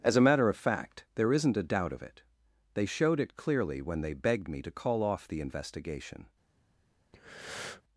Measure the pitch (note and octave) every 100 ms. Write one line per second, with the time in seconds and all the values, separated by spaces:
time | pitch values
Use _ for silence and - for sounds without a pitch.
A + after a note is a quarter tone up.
0 | B2+ A#2+ B2+ C#3+ A2+ F#2+ B2+ G#2 - -
1 | - - A2+ D3 D3+ G#2+ E2 G2+ F2 B1+
2 | A#1+ - _ _ _ _ _ - G2+ -
3 | D#3+ D#3+ C3 - - C#3 F2 C2+ C#2 E2
4 | D#2 C#2 A2+ A#2 E2+ C#2+ E2 - B2+ A2+
5 | G#2 G2 - D#2+ C#2 C#2+ C#2+ - D#2+ C#2+
6 | - - - _ _ _ _ _ _ _
7 | _ - - - - - - - _